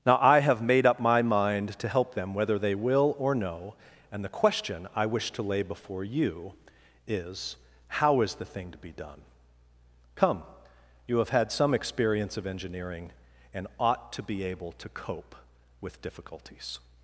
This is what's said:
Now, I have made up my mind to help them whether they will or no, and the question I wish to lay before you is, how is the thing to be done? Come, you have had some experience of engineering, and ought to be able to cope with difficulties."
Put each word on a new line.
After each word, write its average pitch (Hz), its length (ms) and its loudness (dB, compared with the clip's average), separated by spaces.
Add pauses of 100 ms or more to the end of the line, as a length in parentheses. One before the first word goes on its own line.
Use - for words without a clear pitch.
Now, 127 140 8
I 135 200 8
have 139 220 4
made 127 240 4
up 120 140 6
my 117 220 4
mind 104 580 2
to - 80 -4
help 127 280 0
them 95 180 -4
whether 104 240 0
they 101 180 0
will 135 440 2
or 139 160 0
no, 92 400 -6 (360)
and 101 140 -8
the 95 40 -8
question 98 680 0
I 110 100 2
wish 110 260 -2
to - 100 -8
lay 101 200 0
before 95 420 -8
you 101 500 -4 (520)
is, 95 520 -6 (300)
how 147 340 2
is 101 140 0
the 92 100 -10
thing 90 260 -12
to - 60 -18
be 85 140 -16
done? 73 300 -14 (920)
Come, 127 280 0 (600)
you 120 120 0
have 110 120 2
had 117 220 2
some 147 220 2
experience 107 640 -2
of 92 80 -8
engineering, 90 680 -8 (400)
and 95 140 -8 (140)
ought 123 320 0
to - 100 -10
be 98 220 -6
able 90 300 -6
to - 160 -18
cope - 440 -10 (480)
with - 200 -12
difficulties." - 800 -14 (240)